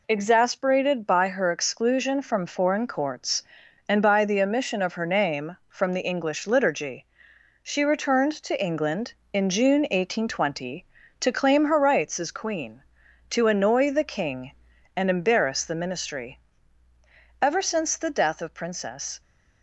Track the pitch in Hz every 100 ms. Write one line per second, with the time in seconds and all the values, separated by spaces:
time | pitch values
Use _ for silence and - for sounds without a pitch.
0 | - 214 202 226 240 - 269 269 269 269
1 | 208 180 190 190 180 170 - - 233 262
2 | 254 277 269 214 170 - 185 196 240 -
3 | 143 127 - - _ - - _ - 208
4 | 208 208 208 202 196 233 269 220 185 180
5 | 170 196 190 143 151 185 _ - 190 185
6 | 185 180 160 143 196 254 208 147 143 120
7 | _ _ - _ _ _ - 285 294 294
8 | - 262 277 302 - 349 180 160 151 170
9 | 240 _ _ 202 196 185 262 285 294 185
10 | 185 - 226 - 151 143 123 151 _ _
11 | - _ 262 - 269 285 302 311 277 254
12 | 151 - 165 - 220 196 117 117 _ _
13 | _ _ _ - 220 208 202 240 285 277
14 | 302 - 160 127 127 _ _ _ _ -
15 | 190 185 170 233 135 135 - 165 180 175
16 | - 143 120 - _ _ _ _ _ _
17 | _ _ _ _ 277 349 370 330 320 -
18 | 320 285 160 160 160 - 170 180 117 131
19 | - - _ _ _ _